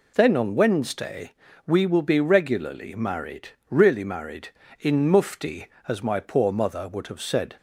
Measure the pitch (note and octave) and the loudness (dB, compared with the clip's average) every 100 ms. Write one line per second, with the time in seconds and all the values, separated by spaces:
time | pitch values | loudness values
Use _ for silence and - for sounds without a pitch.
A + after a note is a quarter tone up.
0 | _ - A#3+ D3+ G#2+ G#2+ A3 F3 B2+ - | _ 2 4 4 0 2 2 2 -2 -8
1 | - F#2 - _ _ - - F3 F#3+ F3 | -12 -12 -14 _ _ -18 0 2 4 2
2 | D#3 D3+ D3 G3 D#3+ G#2+ D2 C#2 - F#2+ | 2 2 4 2 2 -4 -4 -10 -12 -6
3 | G#2+ F2 C#2+ C#2 - _ _ C3 G3+ A2 | -4 -4 -8 -12 -16 _ _ 4 4 4
4 | G2 F2 D#2 D#2 - _ - - D3+ C#3+ | -6 -8 -10 -12 -16 _ -20 -6 0 2
5 | D3 G3 - - - E2 - _ - G#2+ | 4 4 2 -8 -10 -10 -16 _ -8 -6
6 | A2 G2+ - C#3+ G#2 G2+ G2+ F2 F#2 G2 | -4 -4 -2 0 2 0 -4 -4 -10 -10
7 | - F2 - - D2 - | -10 -12 -4 -4 -4 -12